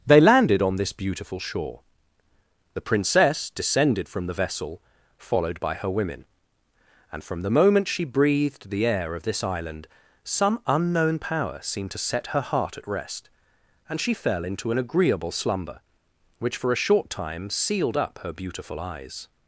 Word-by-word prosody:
They 150 Hz, 0 st, +11 dB
landed 225 Hz, -, +8 dB
on 95 Hz, -1 st, +2 dB
this 100 Hz, -1 st, -2 dB
beautiful 95 Hz, -2 st, -6 dB
shore. -, -, -6 dB, 0.9 s
The -, -, -6 dB
Princess 100 Hz, -3 st, +3 dB
descended -, -, +2 dB
from 90 Hz, -, -5 dB
the 90 Hz, -, -5 dB
vessel, -, -, -4 dB, 0.4 s
followed 85 Hz, 0 st, -2 dB
by 80 Hz, 0 st, -3 dB
her 95 Hz, +1 st, -5 dB
women, 95 Hz, -2 st, -3 dB, 0.9 s
and -, -, -10 dB
from 90 Hz, -2 st, -7 dB
the 100 Hz, -, -2 dB
moment 200 Hz, -, +6 dB
she 175 Hz, -, -1 dB
breathed 145 Hz, -, +1 dB
the 100 Hz, +3 st, 0 dB
air 95 Hz, -8 st, -1 dB
of 85 Hz, -, -8 dB
this 110 Hz, -2 st, -2 dB
island, 80 Hz, -4 st, -5 dB, 0.4 s
some 200 Hz, +3 st, +1 dB
unknown 160 Hz, +2 st, +2 dB
power 160 Hz, 0 st, -4 dB
seemed 100 Hz, -3 st, -5 dB
to -, -, -8 dB
set -, -, -2 dB
her -, -, 0 dB
heart -, -, -3 dB
at -, -, -14 dB
rest, -, -, -6 dB, 0.6 s
and 160 Hz, 0 st, -3 dB
she 240 Hz, -, +1 dB
fell 95 Hz, -, -1 dB
into 100 Hz, +5 st, -5 dB
an 120 Hz, -, 0 dB
agreeable 160 Hz, +9 st, +1 dB
slumber, 90 Hz, -5 st, -3 dB, 0.6 s
which 120 Hz, +1 st, -3 dB
for 125 Hz, -, -1 dB
a 125 Hz, -, +1 dB
short 205 Hz, 0 st, +3 dB
time 90 Hz, +2 st, -7 dB
sealed 205 Hz, -, 0 dB
up -, -, -2 dB
her -, -, -7 dB
beautiful 95 Hz, -2 st, -9 dB
eyes. 65 Hz, -1 st, -10 dB
105 Hz, 165 wpm, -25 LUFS, -, 0.9 s, They